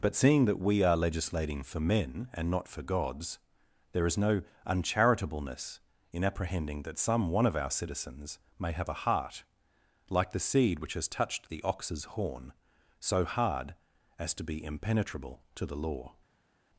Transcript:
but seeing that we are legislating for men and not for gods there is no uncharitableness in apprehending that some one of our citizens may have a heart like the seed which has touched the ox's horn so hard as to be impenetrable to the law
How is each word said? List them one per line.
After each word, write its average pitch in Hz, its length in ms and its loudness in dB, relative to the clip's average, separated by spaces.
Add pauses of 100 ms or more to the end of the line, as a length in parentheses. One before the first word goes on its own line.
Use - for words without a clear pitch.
but 104 140 0
seeing 143 300 8
that 101 140 2
we 101 220 4
are 87 160 6
legislating 80 640 0
for - 180 -6
men 87 540 0
and 82 160 -2
not 90 180 0
for - 140 -10
gods 76 560 -2 (540)
there 85 160 4
is 82 100 2
no 104 240 4 (240)
uncharitableness 90 1120 0 (320)
in 87 120 -2
apprehending 82 600 -2
that 78 140 -8
some 113 320 2
one 101 160 2
of 90 100 2
our 69 140 -2
citizens 71 720 -6 (180)
may 85 140 -4
have 82 180 -4
a - 180 -6
heart 90 360 -2 (680)
like 92 220 2
the 92 80 -2
seed 104 400 2
which 78 160 -8
has 87 120 -2
touched - 420 -4
the 80 140 -8
ox's 85 400 -2
horn 65 500 -6 (460)
so 92 240 2
hard 80 520 -2 (420)
as 82 160 -4
to - 100 -6
be 78 200 -4
impenetrable 78 800 -2 (120)
to - 120 -4
the 73 100 -4
law 73 380 -4 (640)